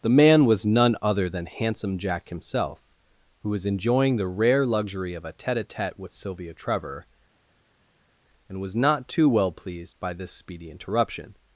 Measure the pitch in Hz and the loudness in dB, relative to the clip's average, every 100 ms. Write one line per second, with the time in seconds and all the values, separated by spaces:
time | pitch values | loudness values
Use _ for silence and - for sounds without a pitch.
0 | 110 131 151 156 127 104 107 113 120 117 | 6 6 8 8 6 4 4 4 4 2
1 | 107 101 90 87 85 - 113 110 101 95 | 0 0 -2 -4 -8 -4 -4 -2 -4 -4
2 | 95 87 - 87 - 127 76 80 _ _ | -4 -6 -6 -12 -6 -4 -4 -8 _ _
3 | _ _ _ _ 104 104 98 98 110 127 | _ _ _ _ -4 -2 -2 -2 2 2
4 | 135 120 92 92 113 139 131 107 101 95 | 2 0 -2 2 2 2 2 0 -2 -6
5 | 92 85 82 - - 120 104 - 98 - | -6 -8 -10 -8 -6 -4 -6 -6 -6 -6
6 | 95 - 101 92 85 80 - 104 76 69 | -14 -10 -10 -8 -10 -10 -4 -4 -4 -12
7 | - _ _ _ _ _ _ _ _ _ | -14 _ _ _ _ _ _ _ _ _
8 | _ _ _ _ _ 95 95 107 139 147 | _ _ _ _ _ -8 -4 0 0 0
9 | 127 - 156 110 95 - - 87 85 _ | -4 2 4 4 2 -2 -10 -10 -12 _
10 | 92 90 90 - - 85 82 - - 113 | -8 -6 -10 -12 -12 -12 -12 -14 -4 0
11 | 113 - 78 - _ | 0 -4 -14 -20 _